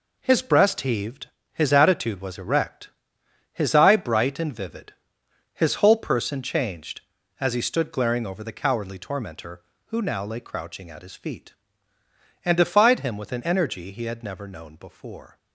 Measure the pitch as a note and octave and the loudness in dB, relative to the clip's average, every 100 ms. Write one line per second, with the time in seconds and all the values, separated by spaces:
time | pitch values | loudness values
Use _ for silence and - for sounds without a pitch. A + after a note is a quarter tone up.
0 | _ _ - C4 - D3+ G3 - C3 A2 | _ _ 2 2 4 4 4 2 -2 -2
1 | G#2 C3 - _ _ - C#3+ C#3+ E3 E3+ | -4 -10 -20 _ _ -2 4 6 6 4
2 | A#2 F#2+ F#2+ F2+ F#2 C#3 F2 _ - _ | -2 -4 -8 -8 -2 -2 -2 _ -20 _
3 | _ _ _ _ _ - C#3+ D3+ E3+ G#3+ | _ _ _ _ _ -4 2 6 6 6
4 | B2+ A2 B2+ C#3 D#3+ A#2+ F2+ - - _ | 2 0 0 -2 -6 -6 -8 -10 -18 _
5 | _ _ _ _ _ _ D#3 - G#3 A3 | _ _ _ _ _ _ 0 6 6 6
6 | - B2 - C#3 - D#3+ A2+ E2+ - - | 2 -2 -2 -8 -2 -2 -2 -6 -12 -16
7 | _ _ _ _ C3+ A#2+ - E3 D3 - | _ _ _ _ -2 -2 -2 -2 -2 0
8 | A#2+ A#2+ G#2+ F#2+ G#2+ - C#3+ A#2+ F#2+ F#2+ | 0 0 -4 -8 -10 -4 -2 -2 -4 -10
9 | - C#3+ G2 D2+ F2 F2 _ _ _ A3+ | -8 -6 -6 -10 -14 -16 _ _ _ -6
10 | G3 G#2 G#2 A2+ - F2 E2+ - F2 D#2+ | -4 -4 -6 -8 -6 -8 -8 -12 -14 -14
11 | F#2+ - D#3 A2 - _ _ _ _ _ | -16 -10 -8 -8 -14 _ _ _ _ _
12 | _ _ _ _ F3 E3+ E3+ G3+ A3+ B3+ | _ _ _ _ 0 2 4 6 6 4
13 | C3 G#2 G#2 B2 D#3 F#3+ C#3+ - F2+ G2 | -2 -6 -6 -6 -2 0 0 -4 -10 -6
14 | A#2 A#2 A2+ F#2 G2+ E2+ E2 D#2 F2+ _ | -6 -6 -8 -8 -10 -12 -14 -16 -20 _
15 | B2 F2+ C2 _ _ | -14 -14 -16 _ _